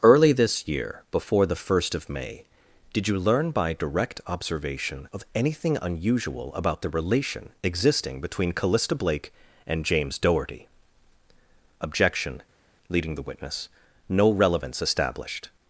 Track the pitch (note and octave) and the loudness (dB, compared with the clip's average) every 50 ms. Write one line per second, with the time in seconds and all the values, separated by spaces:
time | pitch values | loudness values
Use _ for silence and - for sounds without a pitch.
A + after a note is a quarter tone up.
0 | - A2+ B2+ D3+ D#3+ D#3 C#3 B2+ A#2 A2 - - - - D2 C2+ A1+ G#1 - - | 10 10 10 10 8 6 6 4 2 2 0 -4 -4 -4 -4 -4 -4 -6 -10 -14
1 | - _ - E2 - - A2 G2+ G2 E2+ F2 - - - F#2+ F2+ - - - E2+ | -12 _ -4 -4 -2 2 4 4 4 4 0 -6 0 0 0 0 2 0 -4 -6
2 | - - D2 C2+ B1+ A1+ - - - _ _ _ _ _ _ _ _ - - A2 | -6 -6 -8 -8 -8 -8 -12 -16 -18 _ _ _ _ _ _ _ _ -4 -4 -2
3 | G2+ G#2+ G2+ F#2+ F2+ G#2+ A2+ C3+ D#3+ E3+ D3+ G#2+ E2+ E2 E2 - E2 D2 C#2+ F2 | 0 0 0 2 2 2 2 2 2 0 0 0 0 0 -2 -2 -4 -2 0 0
4 | A#2 - - - - - F2 F2 - - E2+ D2+ D2 C#2+ C2+ C2+ - - D#2+ C#2 | -2 -2 -6 -14 -8 -8 -8 -6 -4 -4 -4 -4 -4 -6 -6 -6 -6 -8 -8 -10
5 | C2 - - G2 - _ - A2+ B2 D3+ D#3 - - E3 D3 - - F2+ F2 D#2+ | -12 -12 -12 -12 -12 _ -2 0 0 0 -2 -2 -2 -2 -2 0 -2 -4 -4 -2
6 | F2 A2 B2 A#2+ - - C2 B1 B1 C#2 - - - F#2 D#2 - - E2+ D2+ E2 | 0 0 0 0 -2 -4 -6 -8 -10 -8 -8 -2 -2 -2 -2 -2 -6 -4 -2 -2
7 | E2 F2+ A2 C3+ C3+ - - - - - _ _ - F#2 E2+ F2 G2+ C#3+ D3 - | 0 2 0 0 0 -4 -8 -10 -12 -16 _ _ -4 -4 -2 2 2 2 2 2
8 | - C#2+ C2 C2+ D2+ F2 - - F#2 F2 E2+ - - F#2 F#2+ A2+ - - - C3+ | -4 -6 -8 -8 -8 -8 -4 -2 -2 -2 0 0 0 2 2 2 0 -2 -2 0
9 | G2 E2+ D2+ D2 - - _ - - _ _ _ _ - D#2+ E2 D2+ - E2+ D#2 | 0 0 0 -2 -6 -12 _ -20 -20 _ _ _ _ -4 -4 -2 0 0 0 0
10 | D2 C#2 - - - F2 E2+ D2+ B1 - B1 B1+ - _ _ _ _ _ _ _ | 0 -2 -4 0 2 2 2 2 -2 -6 -12 -16 -18 _ _ _ _ _ _ _
11 | _ _ _ _ _ _ _ _ _ _ _ _ _ _ _ _ - D#2 - - | _ _ _ _ _ _ _ _ _ _ _ _ _ _ _ _ -8 -6 0 2
12 | G2 F2+ - - - D2 B1+ C2 - _ _ _ _ _ _ _ _ _ F2 F2 | 2 2 2 -2 -6 -6 -8 -12 -16 _ _ _ _ _ _ _ _ _ -2 -2
13 | D#2+ E2 D#2 D2+ - - D2+ - - C2+ - - - - _ _ _ _ _ _ | 0 0 -6 -6 -6 -8 -10 -10 -10 -10 -8 -10 -12 -14 _ _ _ _ _ _
14 | _ - F#2 F#2+ G#2 A2 G#2+ F#2+ G2 F2+ E2+ D#2+ C#2+ C2 - - E2 - - - | _ -2 2 4 4 4 6 4 4 4 4 0 -2 -6 -8 -6 -4 -2 0 0
15 | D2 B1+ - - B1 - - - - - _ _ _ | 0 -2 -2 -8 -10 -10 -12 -12 -12 -16 _ _ _